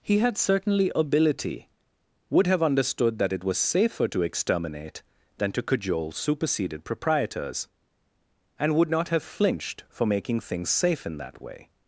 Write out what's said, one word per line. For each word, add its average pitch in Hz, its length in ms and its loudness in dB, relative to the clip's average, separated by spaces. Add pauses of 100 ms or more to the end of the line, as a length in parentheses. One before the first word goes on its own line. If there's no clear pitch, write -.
He 202 180 2
had 220 180 2
certainly 196 580 2
ability, 151 720 0 (600)
would 175 180 4
have 180 160 2
understood 127 560 2
that 95 140 2
it 92 100 -4
was 95 140 0
safer 185 500 0
to 98 160 0
exterminate 82 840 -2 (340)
than 101 160 -2
to 120 100 -2
cajole 90 480 -2
superseded 92 720 -4
proprietors, 110 840 -4 (920)
and 151 160 0
would 160 140 4
not 160 200 -2
have 165 140 0
flinched - 680 -2
for - 160 -2
making 110 360 0
things 87 280 -6
safe - 360 0
in 78 120 -6
that 65 240 -12
way. 60 280 -14 (180)